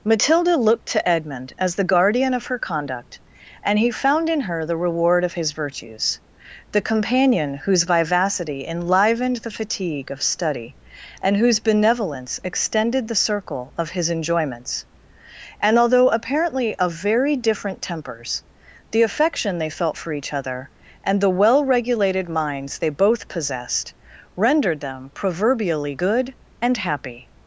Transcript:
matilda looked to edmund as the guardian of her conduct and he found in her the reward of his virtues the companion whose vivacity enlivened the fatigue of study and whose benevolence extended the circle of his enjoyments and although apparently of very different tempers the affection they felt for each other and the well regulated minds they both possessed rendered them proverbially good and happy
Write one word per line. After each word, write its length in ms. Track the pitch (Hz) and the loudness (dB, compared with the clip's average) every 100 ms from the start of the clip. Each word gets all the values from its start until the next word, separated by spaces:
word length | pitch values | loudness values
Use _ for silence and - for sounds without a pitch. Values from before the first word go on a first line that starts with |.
matilda 540 | 208 220 - 330 349 330 | 2 2 4 4 4 4
looked 300 | 220 233 - | 4 2 0
to 220 | 214 180 | -2 2
edmund 440 | 170 156 131 131 - | 0 -2 -10 -10 -4
as 160 | 185 | -2
the 80 | 175 | 0
guardian 500 | 190 180 190 233 262 | 2 4 4 2 0
of 140 | 254 - | -2 -4
her 100 | 247 | -6
conduct 640 | - 160 143 123 - - - - - - | -4 -4 -4 -10 -12 -20 -20 -20 -20 -6
and 160 | - 208 | 0 2
he 140 | 240 | 2
found 380 | 226 277 302 330 | 2 2 2 2
in 120 | 320 | 0
her 240 | 202 165 | 0 -2
the 120 | 156 165 | -2 0
reward 460 | 175 170 170 180 | 0 2 4 4
of 120 | 175 | 2
his 160 | 175 156 | -2 -4
virtues 680 | - 143 - 113 110 - - _ _ - - - | -4 -6 -6 -14 -4 -4 -4 _ _ -20 -20 -2
the 100 | 208 | -2
companion 720 | - 220 214 254 269 202 147 | 0 -2 2 2 4 2 0
whose 300 | 139 - 185 | -4 0 0
vivacity 840 | 165 170 160 180 196 - 156 135 | 4 2 4 2 0 -2 -6 -6
enlivened 680 | 139 170 175 185 214 233 254 240 | -6 -4 2 4 4 2 -2 -2
the 160 | 226 | -6
fatigue 560 | 214 214 - 180 147 135 | -8 -8 -4 -4 -4 -6
of 140 | 139 | -6
study 520 | - - 165 131 117 - - - - - | -4 -2 -2 -2 -8 -16 -20 -20 -20 -4
and 160 | 196 202 | 0 4
whose 220 | 240 226 | 4 2
benevolence 800 | - 214 214 240 190 135 127 - | 2 4 4 2 -2 -6 -8 -8
extended 640 | 185 - - 220 233 262 240 | -6 -4 -2 0 0 0 -2
the 140 | 220 | -2
circle 540 | - 208 - 135 127 - | 0 -2 -4 -8 -6 -6
of 140 | 165 | -4
his 180 | 185 165 | -2 -2
enjoyments 760 | 165 160 170 151 120 123 - - - - - - - - - | -2 0 0 0 -4 -8 -8 -10 -20 -20 -20 -20 -20 -20 -2
and 180 | 208 226 | 2 4
although 320 | 240 247 247 | 4 4 4
apparently 680 | 226 - 294 339 262 233 - | 2 -2 -2 0 0 -4 0
of 120 | 180 | -2
very 440 | 165 196 226 285 | 0 0 2 2
different 440 | 277 226 214 202 - | 0 0 -2 -4 -8
tempers 640 | - 165 139 117 120 - _ _ - - _ | -6 -6 -6 -12 -8 -8 _ _ -20 -20 _
the 140 | 220 | 2
affection 560 | 226 - 320 - - 175 | 2 4 0 2 -4 -2
they 100 | 156 | -4
felt 280 | - 165 - | -2 -2 -2
for 140 | 165 | -6
each 220 | 147 - | -6 -4
other 380 | 143 131 127 131 _ - - | -6 -4 -8 -10 _ -20 -8
and 180 | 190 202 | -2 2
the 80 | 190 | 2
well 340 | 185 214 269 | 4 4 4
regulated 640 | 269 247 240 233 196 185 175 | 4 2 2 0 2 0 -2
minds 520 | 160 151 139 139 - | -2 -2 -4 -8 -4
they 100 | 160 | -4
both 380 | 147 202 233 - | 2 2 2 -4
possessed 680 | 175 143 127 123 - - - - - - | -6 -4 -6 -4 -6 -6 -16 -20 -20 -16
rendered 460 | - 220 302 220 151 | 0 2 2 0 -2
them 300 | 139 131 135 | -6 -8 -12
proverbially 800 | - 196 170 220 247 190 151 147 | -4 -4 0 0 2 0 0 -2
good 420 | 139 180 233 262 - - - | -2 0 0 -2 -10 -20 -4
and 160 | 247 240 | 0 0
happy 540 | 180 147 131 120 - - | -2 -4 -6 -14 -20 -20